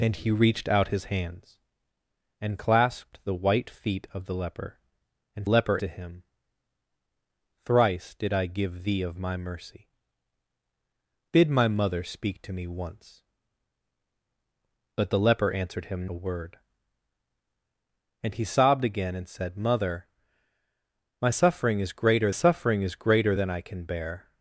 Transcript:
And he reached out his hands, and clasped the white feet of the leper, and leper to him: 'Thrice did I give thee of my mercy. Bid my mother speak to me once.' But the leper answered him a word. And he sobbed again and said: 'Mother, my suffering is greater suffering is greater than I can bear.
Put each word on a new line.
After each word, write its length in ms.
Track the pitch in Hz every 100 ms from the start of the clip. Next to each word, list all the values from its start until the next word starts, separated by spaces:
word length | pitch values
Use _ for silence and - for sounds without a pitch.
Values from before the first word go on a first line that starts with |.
And 140 | 113
he 160 | 101 110
reached 360 | 107 113 113 -
out 200 | 104 98
his 180 | 101
hands, 540 | - 98 85 90 _ _ _ _ _ _ _ _ _ _
and 160 | 107 98
clasped 640 | - 113 120 - - -
the 120 | -
white 340 | 90 98 110 -
feet 380 | - 113 95 -
of 140 | 98
the 80 | 95
leper, 460 | 92 87 - - _ _ _ _ _ _
and 120 | - 101
leper 320 | 113 - 98
to 80 | 95
him: 360 | - 87 87 _ _ _ _ _ _ _ _ _ _ _ _ _ _ -
'Thrice 480 | 120 110 90 -
did 180 | - 101
I 140 | 98 92
give 380 | 90 95 90
thee 180 | 95 98
of 160 | 90 87
my 180 | 92 92
mercy. 540 | 90 87 - - _ _ _ _ _ _ _ _ _ _ _ _ _ _ _
Bid 180 | 165 165
my 180 | 135 117
mother 360 | 104 101 90
speak 380 | 80 - 101 92
to 100 | -
me 120 | 92 87
once.' 560 | 87 87 104 - - _ _ _ _ _ _ _ _ _ _ _ _ _ _ _ _ _ -
But 140 | 104
the 100 | 101
leper 320 | 107 117 98
answered 340 | 95 92 - -
him 220 | 90 90
a 40 |
word. 440 | 87 92 87 85 - _ _ _ _ _ _ _ _ _ _ _ _ _ _ _ _
And 100 | 110
he 100 | 107
sobbed 400 | 107 - 131 139
again 300 | 123 101 92
and 140 | 92 90
said: 280 | - 90 92
'Mother, 520 | 110 120 95 85 _ _ _ _ _ _ _ _ _ _ _ _
my 80 | 123
suffering 540 | - 180 - 120 104
is 100 | 95
greater 400 | - 113 113 107
suffering 560 | 95 175 170 120 104
is 100 | 95
greater 400 | - 113 110 107
than 160 | 98 95
I 100 | 90
can 220 | - 92
bear. 460 | 82 85 80 87 _ _